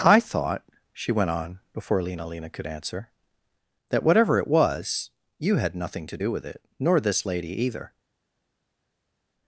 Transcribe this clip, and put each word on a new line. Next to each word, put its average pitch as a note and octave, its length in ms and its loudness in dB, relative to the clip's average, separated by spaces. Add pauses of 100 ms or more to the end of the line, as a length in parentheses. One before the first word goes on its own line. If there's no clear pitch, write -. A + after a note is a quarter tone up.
"I G3+ 160 8
thought" D#2 460 -2 (260)
she - 200 -6
went G#2 180 2
on E2+ 300 -4 (140)
before G2+ 280 0
Lena F2 240 -4
Lena E2 240 -8
could F2 160 -10
answer D#2+ 460 -8 (800)
"that A#2+ 120 2
whatever F3 380 4
it - 80 -2
was, F#2 640 0 (260)
you E3+ 200 0
had F#2 180 0
nothing F2 320 -6
to - 100 -8
do G2+ 160 -2
with E2 140 -4
it, - 160 -12 (180)
nor D#3 220 2
this G#2 240 0
lady F2 260 -2
either." G#2+ 420 -4 (1600)